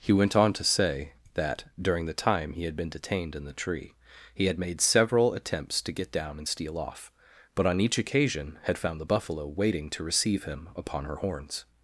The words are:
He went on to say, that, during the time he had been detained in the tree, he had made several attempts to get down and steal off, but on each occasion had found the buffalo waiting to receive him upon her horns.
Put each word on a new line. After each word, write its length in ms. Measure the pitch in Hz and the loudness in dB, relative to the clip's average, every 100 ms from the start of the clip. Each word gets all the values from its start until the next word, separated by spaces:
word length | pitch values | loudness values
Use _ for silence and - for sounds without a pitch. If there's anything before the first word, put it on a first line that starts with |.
He 80 | - | 6
went 240 | 98 101 | 6 6
on 160 | 107 107 | 6 6
to 100 | 98 | 4
say, 480 | - - 92 69 - - - | 0 2 2 0 -8 -14 -8
that, 300 | - 76 - - - | -4 -2 -4 -8 -2
during 280 | 90 85 82 | 0 0 -2
the 140 | - | 0
time 320 | - 95 78 | 0 0 -2
he 100 | 76 | -4
had 120 | 85 | -4
been 140 | 78 85 | -4 -6
detained 460 | 76 - 98 82 | -8 -4 -4 -4
in 100 | 76 | -8
the 80 | 71 | -10
tree, 400 | - - 82 82 _ _ - - | -8 -4 -4 -6 _ _ -20 -18
he 140 | - 95 | 0 0
had 120 | 85 | 2
made 220 | 90 85 | -4 0
several 540 | - 113 113 120 120 | 4 6 6 4 4
attempts 440 | 95 - 82 69 - | 2 -4 -4 -2 -4
to 80 | - | -4
get 180 | 82 92 | -6 -4
down 280 | 85 78 76 | -4 -4 -8
and 100 | 76 | -8
steal 320 | - 76 82 | -6 -4 -4
off, 320 | 71 - - _ _ - - | -6 -8 -18 _ _ -20 -6
but 140 | - 92 | 0 2
on 140 | 92 | 4
each 180 | 117 - | 2 2
occasion 580 | 110 139 143 78 71 - | 0 2 2 0 -6 -4
had 160 | - 87 | -2 0
found 220 | 85 80 | -2 -4
the 40 | |
buffalo 440 | 80 104 - 78 73 | 0 0 2 -6 -4
waiting 420 | 78 107 87 76 | 0 2 0 -4
to 160 | - | -6
receive 400 | 80 - 110 95 | -2 0 2 0
him 240 | - 71 80 | -2 -8 -10
upon 300 | - - 73 | -10 -6 -6
her 120 | 71 | -6
horns. 500 | 73 98 76 71 - - _ | -4 -4 -4 -8 -12 -12 _